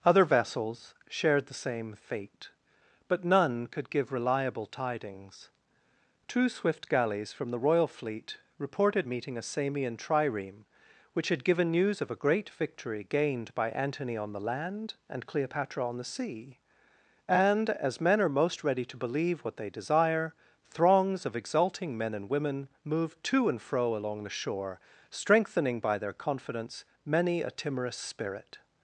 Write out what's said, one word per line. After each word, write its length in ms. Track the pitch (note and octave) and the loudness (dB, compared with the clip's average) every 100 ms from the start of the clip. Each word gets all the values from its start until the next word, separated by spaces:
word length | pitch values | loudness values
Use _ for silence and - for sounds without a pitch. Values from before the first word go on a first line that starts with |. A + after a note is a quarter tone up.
Other 220 | F3 F3+ | 8 6
vessels 680 | F3+ C3 A2+ C3+ A2 A#2+ - _ _ | 8 6 4 -4 -6 -8 -16 _ _
shared 380 | - D#3+ C#3+ | -2 2 2
the 80 | C#3 | 0
same 400 | - C#3 A#2 A2+ | -8 -6 -6 -8
fate, 560 | G#2 - A#2 G2+ _ - _ _ _ _ _ _ | -12 -8 -8 -8 _ -20 _ _ _ _ _ _
but 160 | F3+ | -2
none 440 | F3 F#3+ D#3+ A#2+ A#2+ | 4 4 4 0 -4
could 240 | - C3+ | -8 -2
give 200 | D3 B2 | -2 -2
reliable 540 | C3 A#2+ C3+ C3 A#2+ | -2 0 0 0 -4
tidings. 840 | G#2+ - B2+ A#2 G#2+ F#2+ G2 - - _ _ _ _ _ _ _ - | -10 -6 -6 -6 -8 -14 -18 -20 -20 _ _ _ _ _ _ _ -6
Two 220 | B3 B3 | 0 0
swift 400 | - E3+ - - | 0 -2 -2 0
galleys 440 | C3+ A#2 G#2 G#2 | 2 2 -2 -6
from 180 | - A#2+ | -8 -6
the 80 | A#2+ | 0
royal 280 | C#3 E3+ D#3 | 2 4 2
fleet 500 | - A#2 A2 - - _ _ | -2 -10 -10 -12 -20 _ _
reported 500 | C#3+ - G3+ G3+ | -8 2 2 2
meeting 300 | B2+ B2 C#3+ | -2 -6 -6
a 60 | A#2+ | -8
Samian 560 | - - C#3 C#3+ B2+ A2+ | -6 -4 -2 -2 -4 -4
trireme, 680 | - D#3 D3+ G#2+ F#2+ G2+ - _ _ _ _ | 2 2 2 -2 -6 -12 -20 _ _ _ _
which 160 | E3+ - | -6 -2
had 160 | D#3 | 0
given 260 | D3 F3 E3+ | 2 4 4
news 300 | E3 G3 G3+ | 4 2 0
of 100 | A#2 | -4
a 60 | |
great 340 | A2+ C#3+ F#3 G3+ | 0 2 2 0
victory 560 | - D#3 - B2 G#2+ G2 | -6 -6 -6 -8 -8 -2
gained 440 | C#3+ D3+ B2+ A2 | 0 2 -2 -4
by 160 | - A2+ | -2 -2
Antony 440 | - C#3 C3 B2+ | 0 -2 -2 -6
on 160 | A2+ G#2 | -4 -6
the 80 | G#2 | -4
land 540 | G#2 C3 E3+ G3+ A3 - _ | -4 -4 -6 -8 -10 -14 _
and 160 | C3+ | -10
Cleopatra 600 | - D3+ C3 D3+ C3+ - | -4 -4 -2 -4 -6 -4
on 120 | B2 A#2+ | -4 -4
the 80 | |
sea, 500 | B2 - A#3+ A2+ B2 A#2+ _ _ _ _ _ _ - | -8 -8 -8 -8 -12 -20 _ _ _ _ _ _ 0
and, 420 | F#2 G2 G#2 A2 | 4 4 4 0
as 320 | - C3+ - | 0 -2 2
men 200 | E3 G#3+ | 4 4
are 80 | F3+ | 4
most 340 | C#3 E3+ - | 4 2 2
ready 220 | D3 B2+ A#2+ | -2 0 -4
to 120 | A#2+ | -6
believe 460 | A#2+ C3+ F3 E3 | -4 0 0 -2
what 140 | A2+ - | -6 -6
they 120 | G#2 | -8
desire, 640 | A2 F#2+ D#3 E3 D#3+ D#3+ _ _ _ _ | -8 2 4 4 0 -4 _ _ _ _
throngs 540 | - E3+ F#3+ F#3+ F#3+ | 4 6 8 4 0
of 100 | C3+ A2+ | -2 -4
exulting 600 | - D#3 F#3 - F3 A2+ | 0 2 2 0 -6 -2
men 160 | A2 | -2
and 160 | G#2+ G2+ | -4 -2
women 400 | C#3+ D3+ C#3 C3+ _ D3+ | -2 -2 -4 -8 _ -4
moved 360 | D#3+ E3 - | -2 -2 -4
to 260 | - C4+ A3+ | 0 2 2
and 120 | A#2 | 0
fro 360 | - C3 A#2+ A2 | -2 0 2 0
along 260 | G#2 G#2+ | -2 -4
the 60 | G2+ | -6
shore, 500 | - - G2 F#2+ F#2 _ - _ | -6 -4 -4 -6 -8 _ -20 _
strengthening 720 | - - A3 G#3 - C#3 A#2+ | -10 4 4 6 0 0 0
by 160 | A2 G#2 | 0 0
their 160 | G2+ | -2
confidence 720 | - - C3+ - A#2 A2+ - - _ | -4 -4 -4 -4 -8 -8 -14 -18 _
many 360 | D3+ D#3+ F3 E3+ | 0 0 2 0
a 100 | - | -4
timorous 460 | - D3+ B2+ B2 - | -4 -4 -2 -4 -6
spirit. 640 | - - G#2 G2 - - _ _ | -12 -6 -6 -6 -12 -20 _ _